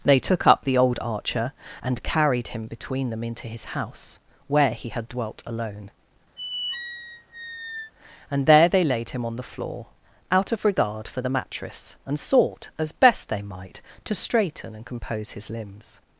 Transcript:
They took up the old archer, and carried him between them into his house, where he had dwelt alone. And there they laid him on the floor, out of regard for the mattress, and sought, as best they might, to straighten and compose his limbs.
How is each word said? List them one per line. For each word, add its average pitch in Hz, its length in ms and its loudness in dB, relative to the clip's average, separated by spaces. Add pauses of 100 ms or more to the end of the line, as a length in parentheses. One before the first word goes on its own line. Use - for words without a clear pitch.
They 139 160 6
took - 280 2
up - 160 8
the 127 160 2
old 127 200 4
archer, 113 540 -4 (300)
and 123 180 0
carried 139 480 0
him 113 160 -6
between 131 460 -4
them 113 120 -4
into 117 240 -6
his 110 180 -8
house, - 520 -2 (300)
where 143 240 4
he 117 180 -8
had 113 180 -6
dwelt 117 380 -6
alone. 107 460 -6 (2500)
And 139 160 0
there 156 220 10
they 185 160 4
laid 120 260 0
him 123 160 -4
on 117 100 -4
the 120 80 -6
floor, 107 440 -8 (440)
out 190 200 2
of 220 120 -4
regard 110 440 0
for - 140 -4
the 127 80 -2
mattress, - 680 -6 (100)
and 143 140 -2
sought, 151 580 2
as 156 140 0
best - 380 4
they 101 120 -2
might, 95 400 -12 (220)
to - 100 -2
straighten 165 640 0
and 110 100 -14
compose 113 460 -6
his - 180 -6
limbs. 104 500 -10 (200)